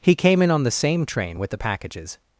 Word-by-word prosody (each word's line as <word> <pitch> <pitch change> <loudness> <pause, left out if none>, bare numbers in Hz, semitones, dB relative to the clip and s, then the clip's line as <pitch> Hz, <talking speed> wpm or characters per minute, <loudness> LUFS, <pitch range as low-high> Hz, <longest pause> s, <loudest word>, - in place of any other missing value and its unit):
He 180 -2 +5
came 185 +2 +4
in 180 - +4
on 155 -3 +2
the 120 - 0
same 155 +7 0
train 95 -10 -6
with 100 +1 -7
the - - -8
packages. - - -8
155 Hz, 250 wpm, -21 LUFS, 115-180 Hz, -, He